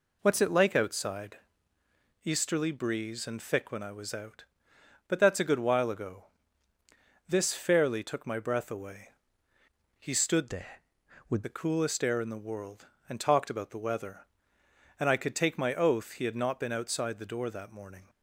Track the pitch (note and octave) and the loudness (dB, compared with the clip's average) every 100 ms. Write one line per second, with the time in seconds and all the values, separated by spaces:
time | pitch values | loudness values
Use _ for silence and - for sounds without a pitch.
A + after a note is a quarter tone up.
0 | _ _ G#3 - F#3 E3+ G3 C3+ G#2+ - | _ _ 2 4 2 6 6 4 2 -2
1 | A2 G2 G#2 - _ _ _ _ _ _ | -6 -6 -12 -16 _ _ _ _ _ _
2 | _ _ E3+ D#3 - D#3+ D#3+ C3+ A#2+ A2+ | _ _ -4 -2 0 0 0 -2 -2 0
3 | A2 A2+ - A2+ - C#3 - A2+ G2+ G#2 | -4 -8 -8 -8 0 0 0 -8 -8 -10
4 | G#2 A2 A2 - - _ _ _ - _ | -8 -8 -10 -18 -20 _ _ _ -20 _
5 | _ F3+ G3 F#3+ D#3 C3+ A#2+ B2 A#2+ G2+ | _ 4 4 4 0 2 4 4 2 -4
6 | G2 F#2+ - _ _ _ _ _ _ _ | -10 -14 -20 _ _ _ _ _ _ _
7 | _ _ - F3+ - - - F3 C#3+ A2 | _ _ 0 0 2 -2 4 6 6 2
8 | G#2 - - A2+ A2+ A#2+ - G#2 G2 G2 | -4 -8 -4 -4 0 -2 -2 -10 -10 -16
9 | - _ _ _ _ _ _ _ _ _ | -20 _ _ _ _ _ _ _ _ _
10 | - C3 - E3 C3 F#2 - - _ _ | -2 0 4 2 2 -10 -12 -18 _ _
11 | _ - _ A2+ A2+ - D#3+ D#3+ D#3 - | _ -20 _ -2 -2 -4 -2 0 0 0
12 | B2+ A#2+ A2+ A2 G#2+ G#2+ G2+ G2+ - _ | 0 0 -2 -8 -6 -6 -8 -14 -20 _
13 | - A#2+ - D3 - A2 G2+ G#2+ A2 A2+ | -12 -2 4 4 4 -6 -6 -6 -4 -4
14 | G2+ F#2+ _ _ _ _ _ _ _ _ | -6 -14 _ _ _ _ _ _ _ _
15 | C#3+ C3 D3 - E3 - B2+ C#3+ E3+ A#2 | 2 2 0 0 0 0 -2 2 4 4
16 | - - A#2+ A#2 B2 C3+ B2 A#2 A#2 - | -2 -4 -4 0 -2 -2 -4 -4 -4 -4
17 | A#2 G#2+ G#2+ A#2 A#2+ G#2 G#2 G#2+ G2 F#2+ | -4 -6 -8 -6 -6 -6 -14 -16 -16 -18
18 | F#2 _ | -20 _